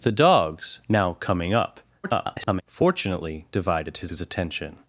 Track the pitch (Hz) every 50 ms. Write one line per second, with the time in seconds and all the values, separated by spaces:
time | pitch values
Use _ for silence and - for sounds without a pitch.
0 | - 120 107 107 151 180 185 123 85 78 80 - - - - - _ - 107 107
1 | 95 90 85 - - - 98 90 85 90 104 117 - - _ - _ _ _ _
2 | - 190 117 - - - - - - - 98 92 _ _ _ - 170 180 180 -
3 | - 98 90 - 80 80 78 78 82 _ - 101 85 92 85 80 78 80 - -
4 | - 82 82 - 87 - - - 90 82 - - 78 76 - - _